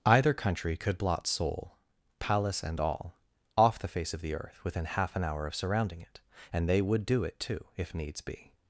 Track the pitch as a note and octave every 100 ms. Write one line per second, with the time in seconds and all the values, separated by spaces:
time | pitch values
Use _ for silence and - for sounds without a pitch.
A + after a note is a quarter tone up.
0 | - B2 D3 C#3 G#2 F2 E2+ D#2+ - F2+
1 | F#2+ E2+ - - D#2+ - - _ _ _
2 | _ _ - G#2 G2+ - E2+ E2 D#2 -
3 | F2 _ _ _ _ - A2+ - - F2+
4 | D#2+ D#2+ D#2+ D2+ - - F2 F2+ E2+ -
5 | F#2 - E2+ D2+ D2+ - F#2 G#2+ G#2+ E2+
6 | E2 - _ - - F2 E2+ F#2+ G2 A2
7 | G2+ B2+ D#2+ - - F#2 - - E2+ E2+
8 | D2+ - - - - _